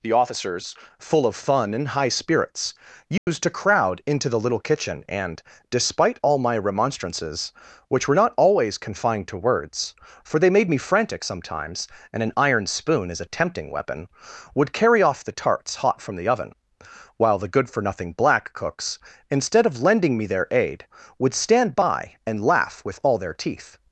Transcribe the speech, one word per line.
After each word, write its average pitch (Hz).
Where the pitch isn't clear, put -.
The 113
officers, 110
full 147
of 101
fun 117
and 135
high 135
spirits, -
used 165
to 175
crowd 120
into 143
the 117
little 113
kitchen, 101
and, 90
despite 165
all 143
my 120
remonstrances, 98
which -
were 143
not 220
always 147
confined 110
to 104
words, 87
for -
they 180
made 190
me 143
frantic 202
sometimes, 82
and 113
an 110
iron 120
spoon 113
is 82
a 85
tempting 87
weapon, 71
would 143
carry 226
off 147
the -
tarts -
hot -
from 101
the 90
oven, 107
while 107
the 98
good 123
for -
nothing 95
black 120
cooks, -
instead 214
of 127
lending 175
me 107
their 95
aid, 104
would 127
stand 226
by 117
and 110
laugh -
with 98
all 127
their 90
teeth. -